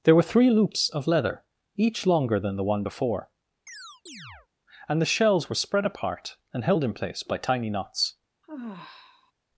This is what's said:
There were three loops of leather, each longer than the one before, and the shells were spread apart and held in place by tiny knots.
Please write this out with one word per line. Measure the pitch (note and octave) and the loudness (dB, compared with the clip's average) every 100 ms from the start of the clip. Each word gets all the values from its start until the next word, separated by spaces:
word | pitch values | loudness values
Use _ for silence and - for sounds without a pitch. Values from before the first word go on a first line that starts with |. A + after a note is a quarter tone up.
There | - | 8
were | E3 | 6
three | - A3+ B3+ | 6 4 6
loops | A3 G3 - - | 4 2 0 -2
of | D3 D3 | -2 0
leather, | E3 G#2+ - _ _ _ - | 0 0 -4 _ _ _ -2
each | A3+ A3+ F#3 | -2 0 2
longer | E3+ B2+ G#2 | 2 2 0
than | G2 | 0
the | G2 | -2
one | G2 G#2 | -2 -2
before, | G2 - C3 F#2+ - _ _ _ - - C6+ C6 - B3+ - E5+ D5 _ _ - - | -4 -4 -2 -2 -6 _ _ _ -20 -20 -20 -20 -20 -18 -18 -20 _ _ _ -20 -2
and | D3+ | 0
the | |
shells | D#3+ - A3 F#3 - | 0 4 4 4 0
were | |
spread | - - G3+ | -6 -2 -2
apart | G3 - F#2+ F2+ - - _ | -2 -4 -6 -6 -12 -18 _
and | C3 | -4
held | A2+ F#3 | 0 0
in | B2+ | 0
place | - F2+ - | -4 -8 -8
by | - F#2 | -6 -4
tiny | - B2+ A2 | -2 -2 -2
knots. | G2+ F#2+ - - - _ _ _ D4+ A#3 F#3 - - - _ _ _ _ | -4 -6 -6 -6 -6 _ _ _ -14 -14 -14 -18 -20 -20 _ _ _ _